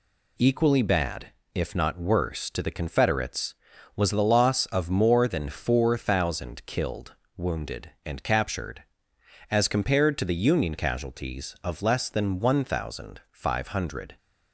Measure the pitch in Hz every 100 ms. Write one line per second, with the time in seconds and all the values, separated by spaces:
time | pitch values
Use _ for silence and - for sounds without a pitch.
0 | _ _ _ _ 127 135 156 139 98 87
1 | 69 104 - _ _ 92 87 87 78 87
2 | 87 107 60 - - - 80 - 85 -
3 | 113 69 62 - - - _ - - -
4 | 101 104 104 117 123 131 - 95 85 92
5 | 113 120 123 82 73 - - 120 117 117
6 | - 95 85 85 64 58 - - 71 52
7 | - _ _ - 87 80 71 60 - _
8 | - 69 - 110 107 - 53 55 _ _
9 | _ _ _ - - 107 104 107 98 139
10 | 151 143 90 87 113 175 87 76 73 64
11 | 69 - 65 64 - - 90 85 104 127
12 | - 110 101 92 117 143 131 - 110 -
13 | 52 - _ _ 73 62 67 101 85 -
14 | 50 - _ _ _